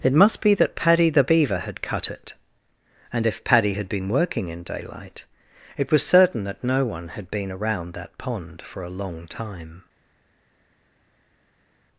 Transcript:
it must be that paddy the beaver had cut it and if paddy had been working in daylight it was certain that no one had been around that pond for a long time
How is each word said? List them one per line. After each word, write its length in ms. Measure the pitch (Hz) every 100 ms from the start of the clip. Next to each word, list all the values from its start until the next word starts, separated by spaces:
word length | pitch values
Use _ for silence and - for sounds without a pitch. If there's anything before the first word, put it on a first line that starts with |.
it 100 | 135
must 280 | 143 214 -
be 120 | 208
that 200 | 202 170
paddy 340 | - 170 170 165
the 140 | 151
beaver 360 | 131 165 139 90
had 240 | 104 95
cut 260 | - - -
it 240 | - - - _ _ _ _ _ _ _
and 140 | 120 113
if 160 | -
paddy 300 | - 120 104
had 140 | 98 95
been 220 | 101 95
working 380 | 123 175 - 87
in 160 | 85
daylight 640 | 90 87 90 87 95 - - _ _ - - -
it 140 | 135
was 140 | 151
certain 380 | - 180 185 120
that 180 | 101 -
no 220 | 123 131
one 240 | 127 85 85
had 200 | - 92
been 220 | 107 98
around 420 | 95 107 101 85
that 240 | 85 90 -
pond 440 | 135 110 82 85
for 200 | - 98
a 60 | 87
long 380 | 92 98 82 85
time 560 | - 110 90 80 85 _ _ _ _ _ _ _ _ _ _ _ _ _ _ _ _ _ _ _ _ _